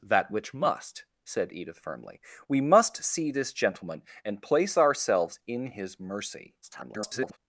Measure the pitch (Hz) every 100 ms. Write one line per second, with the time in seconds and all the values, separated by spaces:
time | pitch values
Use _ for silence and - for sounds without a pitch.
0 | 98 101 92 107 - 131 151 - - -
1 | - _ - - 90 87 80 82 - 64
2 | - - - - - 139 143 202 226 -
3 | - - 151 135 123 - 107 92 87 78
4 | - - 107 101 - 151 196 - 147 139
5 | - 95 85 - - 120 131 101 95 -
6 | 92 101 - - - _ - - - 107
7 | 101 - 123 -